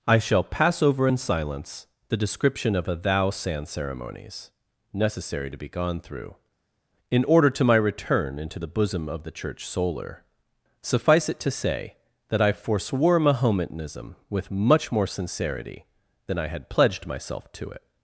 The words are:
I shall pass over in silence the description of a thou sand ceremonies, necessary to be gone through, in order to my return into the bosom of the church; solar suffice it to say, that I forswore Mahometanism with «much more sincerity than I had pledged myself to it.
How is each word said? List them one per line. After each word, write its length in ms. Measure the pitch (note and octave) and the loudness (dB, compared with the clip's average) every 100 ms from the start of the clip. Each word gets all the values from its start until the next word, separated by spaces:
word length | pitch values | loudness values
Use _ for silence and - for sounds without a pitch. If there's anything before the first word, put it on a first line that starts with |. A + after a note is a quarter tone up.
| - | 6
I 100 | A2+ | 4
shall 260 | - G2+ | 6 2
pass 380 | - - D#3+ - | 2 2 2 4
over 260 | D3 C3+ | 2 4
in 120 | C3 B2+ | 2 2
silence 720 | - E2 D2+ C#2+ - - - _ _ | 0 -2 -2 -6 -8 -16 -20 _ _
the 100 | G#2+ | -2
description 580 | G#2 - C#3 - A#2 | -2 0 0 2 0
of 120 | F#2+ F2 | 0 0
a 80 | |
thou 360 | E2+ G2 F#2+ F#2+ | -2 0 2 0
sand 360 | - F#2 D2+ D2 | -2 -4 -4 -6
ceremonies, 840 | - C#2+ B1+ A#1+ G1+ G1+ - - _ _ _ _ | -6 -6 -6 -10 -12 -14 -16 -20 _ _ _ _
necessary 580 | G2 G#2+ G2 - D2+ C#2 | -2 0 -2 -6 -6 -6
to 60 | C2+ | -8
be 120 | C#2+ | -8
gone 300 | F2+ F2 E2+ | -4 -2 -4
through, 360 | - C2+ G1+ - _ _ _ _ _ _ _ | -6 -10 -10 -14 _ _ _ _ _ _ _
in 160 | B2 | 2
order 240 | B2 E3 D3 | 6 6 6
to 160 | - | 4
my 100 | B2 | 4
return 640 | A2+ G#2+ - - B2 C#2+ C#2 | 4 4 -2 -2 0 0 -4
into 200 | D#2+ - | -8 -8
the 100 | D#2+ | -4
bosom 420 | G#2+ G2+ F2 D#2 | 0 0 0 -4
of 140 | D#2 | -8
the 80 | D#2+ | -10
church; 340 | - D2+ - | -8 -8 -8
solar 600 | - - F2+ C#2+ G1+ - _ _ _ _ _ _ | -6 -2 -2 -2 -10 -12 _ _ _ _ _ _
suffice 480 | - A#2+ - D#3+ - | -2 0 6 4 4
it 100 | - | -4
to 120 | C#3+ | -4
say, 440 | - F#2 B1+ G1+ _ _ _ _ | -2 -2 -2 -6 _ _ _ _
that 120 | G#2+ | 2
I 100 | G#2 | 2
forswore 680 | G#2 - G#2 - C3 E3 F3 | 2 -2 -2 -2 0 4 4
Mahometanism 960 | D3 C3 B2 G2 E2+ D#2+ D2+ B1+ A#1 F2 _ | 4 4 2 2 -2 -6 -10 -10 -14 -18 _
with 220 | G2 - | -6 -4
«much 400 | G2 A2 D#3 - | -2 4 4 2
more 160 | A2+ G2 | 0 0
sincerity 760 | - F2 - D#2+ C2 A#1 G1+ _ _ _ _ - | -2 -6 -4 -4 -4 -8 -14 _ _ _ _ -6
than 100 | F2 | -4
I 120 | D#2 | -4
had 200 | D#2 - | -8 -4
pledged 380 | - A#2 F#2+ F2 | 2 2 2 -8
myself 440 | C2 - - - | -10 -8 -10 -10
to 180 | - - | -12 -12
it. 140 | - _ _ | -12 _ _